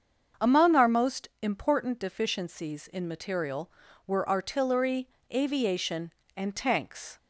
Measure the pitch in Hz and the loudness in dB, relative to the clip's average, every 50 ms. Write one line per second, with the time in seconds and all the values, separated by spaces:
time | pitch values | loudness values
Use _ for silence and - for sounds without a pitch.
0 | _ _ _ _ _ _ _ _ 214 240 262 302 330 349 330 285 247 233 233 233 | _ _ _ _ _ _ _ _ 2 4 6 6 6 8 8 6 6 6 6 4
1 | 240 269 - - - - _ _ - 208 202 196 - - 196 - 233 254 247 240 | 2 0 -2 -6 -14 -16 _ _ -4 -4 -4 -2 0 0 0 2 0 -4 -6 -4
2 | 196 185 - - 220 214 - - 180 165 - - 170 151 151 151 - - - 190 | -6 -8 -4 -4 -2 -2 -2 -6 -6 -8 -8 -8 -8 -8 -8 -10 -12 -10 -8 -6
3 | 180 165 160 160 - 202 190 180 160 139 131 143 170 _ _ _ - - - _ | -6 -6 -6 -8 -6 -4 -4 -4 -2 -4 -4 -6 -8 _ _ _ -20 -20 -20 _
4 | _ - 196 190 - - 196 190 - - - 277 262 254 254 254 262 262 254 262 | _ -2 -2 -2 0 0 0 -2 -2 -4 -2 -2 0 2 2 0 2 0 0 -2
5 | 254 _ _ _ _ _ - 254 277 277 285 277 247 196 180 180 - - 175 165 | -6 _ _ _ _ _ -2 -2 -2 0 0 0 0 0 0 -2 -4 -4 -4 -6
6 | 170 165 _ _ _ _ _ - 196 202 196 - - 269 220 151 113 - - - | -6 -8 _ _ _ _ _ -8 -8 -6 -6 -4 -2 0 0 0 -2 -6 -16 -16
7 | - - - _ _ | -16 -16 -18 _ _